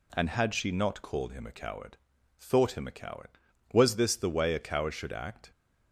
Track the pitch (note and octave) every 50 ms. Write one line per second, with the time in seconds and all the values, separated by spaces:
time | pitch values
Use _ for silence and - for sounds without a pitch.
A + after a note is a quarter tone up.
0 | _ _ - F2+ E2+ E2 - A#2+ A2+ A2 - - - G2 F2+ F#2 G#2 G2+ - -
1 | - - - C#2+ B1+ A#1+ B1+ C2 A#1 A1+ - - - G#1+ G#1 G1+ G1+ G#1 - _
2 | _ _ _ _ _ _ _ _ - - - B2+ B2+ A#2 - - - B1+ - -
3 | - - G1+ G1+ G1+ - _ _ _ _ _ _ _ _ - A2 C3 B2 A2 G#2
4 | A#2+ A2 - - - F2+ D#2 D#2+ D#2+ E2 D#2+ - - - - D2 D#2 D#2 - -
5 | - D2 - A1+ B1 E2+ G#2+ - - - _ _ _ _ _ _ _ _